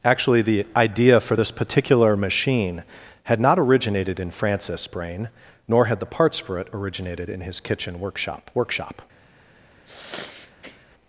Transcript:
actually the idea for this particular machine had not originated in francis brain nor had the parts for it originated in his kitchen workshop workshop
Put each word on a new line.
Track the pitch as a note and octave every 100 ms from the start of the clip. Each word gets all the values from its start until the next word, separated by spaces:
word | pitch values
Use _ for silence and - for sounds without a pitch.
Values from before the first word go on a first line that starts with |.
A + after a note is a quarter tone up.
actually | A#2+ B2+ - A#2+
the | A2 G#2 -
idea | A#2+ A2+ G#2 B2 A#2+
for | -
this | A2 G#2+
particular | - A2 - - B2+ A2+
machine | G2+ G2 - - B2+ F#2+ E2+ - - - _
had | - A2+
not | C3 F3+
originated | C3 C3 A2+ G2+ F#2 F#2
in | F2+
francis | - G#2+ G2+ - E2
brain | - F#2 E2+ F2 A2+ _ - _ -
nor | A#2 A2+
had | G#2+
the | F#2+
parts | - D#3+ -
for | - F2+
it | F#2+
originated | G2+ G2 F2+ F2+ F2 F2
in | G2
his | F2+ F2+
kitchen | - G#2+ - F2
workshop | F#2+ - - D#2 -
workshop | B2 A#2 - E2 - - _ _ _ _ _ _ _ _ - - - - - - _ - - _ _